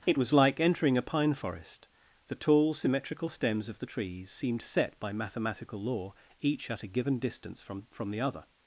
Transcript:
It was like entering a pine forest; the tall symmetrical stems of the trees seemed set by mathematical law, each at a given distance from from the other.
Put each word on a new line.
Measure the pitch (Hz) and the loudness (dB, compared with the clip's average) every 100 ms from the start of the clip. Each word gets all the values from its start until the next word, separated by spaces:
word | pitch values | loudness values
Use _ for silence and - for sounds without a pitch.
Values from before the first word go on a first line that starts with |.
It | - 156 | 2 2
was | 120 | 6
like | 143 135 131 | 6 6 6
entering | 170 170 151 127 | 2 4 4 4
a | |
pine | 123 156 151 | 2 2 2
forest; | 143 95 87 80 - - _ _ _ _ | 0 -4 -8 -12 -20 -20 _ _ _ _
the | - | -2
tall | - 151 156 | 4 6 6
symmetrical | 151 139 131 - 151 165 | 2 0 0 -2 -6 -6
stems | - 123 107 107 | 0 0 0 -4
of | 107 | -10
the | |
trees | 123 - 95 90 95 | -8 -4 -4 -6 -10
seemed | - 127 117 | -4 -2 -2
set | - 180 131 - | -2 0 0 -4
by | 104 | -6
mathematical | 101 92 123 110 104 - 107 | -4 -6 -4 -4 -6 -10 -6
law, | 107 117 95 - _ _ | -4 -4 -6 -12 _ _
each | 143 147 - | -2 -2 -6
at | 113 | -8
a | 95 | -4
given | 107 127 127 | -2 0 0
distance | 120 - - - | -2 -6 -12 -14
from | - 98 - | -10 -10 -10
from | - 101 | -8 -4
the | 104 | -2
other. | 131 80 - _ | -4 -6 -16 _